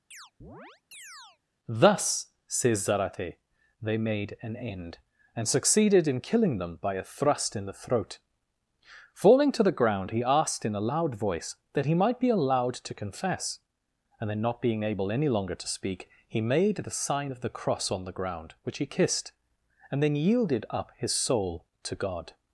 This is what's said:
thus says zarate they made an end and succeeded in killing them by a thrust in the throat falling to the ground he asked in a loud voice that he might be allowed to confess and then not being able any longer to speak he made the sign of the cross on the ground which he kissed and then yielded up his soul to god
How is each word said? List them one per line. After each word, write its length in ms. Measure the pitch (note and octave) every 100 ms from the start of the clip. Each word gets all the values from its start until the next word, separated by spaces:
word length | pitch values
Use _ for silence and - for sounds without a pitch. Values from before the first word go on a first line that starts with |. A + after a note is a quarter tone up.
| _ - - _ - F#4 - - _ - A#5+ C6+ G#5+ _ _ _ -
thus 640 | A2+ F3+ G3+ - - - _ _
says 360 | - B2 G#2
zarate 540 | G2+ G2+ F#2+ - F2 - _ _ _ _
they 160 | G#2+ A2
made 400 | A2 G#2+ G#2 -
an 140 | A2 A2
end 420 | A#2+ F#2 E2+ - _ _ _ -
and 120 | G#2+
succeeded 600 | C#3 - G#3+ G#3+ F#3+ D#3+
in 120 | B2+
killing 380 | - A#3 G#3 G#2+
them 160 | F2
by 200 | E2 G2+
a 100 | F#2+
thrust 500 | F#2 - C#3 - -
in 120 | A2 G2
the 60 |
throat 460 | - - B2 - - _ _ _ _ _ _ _ - -
falling 380 | - F#3+ C4 D4
to 100 | -
the 80 | F#3
ground 400 | - A#2 G2+ F#2
he 140 | A2
asked 400 | A#2+ D3 D3 -
in 100 | A2+
a 120 | G#2 G#2+
loud 280 | D#3 E3
voice 400 | A2+ G#2+ E2 - - _
that 120 | - C#3
he 80 |
might 240 | E3+ G#3 B3
be 120 | B3+
allowed 440 | G#3 C3+ C3 B2
to 200 | B2 -
confess 680 | - G#2 - F#3 D#3 - - _ _ _ _ _ _
and 80 | G#2+
then 120 | G#2
not 200 | A2+ A#2+
being 220 | B2 A2
able 300 | G#2+ G2+ G2
any 160 | A#2 D3+
longer 260 | A2 F#2
to 140 | E2+ -
speak 400 | - G2 F#2 - _ _
he 140 | A#2
made 380 | A2 C#3+ G3+ G3
the 120 | A2
sign 420 | - - C#3+ C#3+
of 120 | B2
the 80 | A2
cross 420 | - - A2+ -
on 140 | G2
the 100 | F#2 F2+
ground 400 | F#2 E2 D#2+ -
which 140 | - -
he 80 | C#3+
kissed 480 | - E3+ - - _ _ _ _ _ -
and 100 | C#3
then 140 | D3+ D3
yielded 500 | E3 A#3+ G#3+ A#2+ -
up 240 | B2+ - _
his 180 | A2+
soul 520 | - - B2 F#2+ E2 _ _
to 100 | -
god 380 | F#2 G2 F2 D#2+ _ _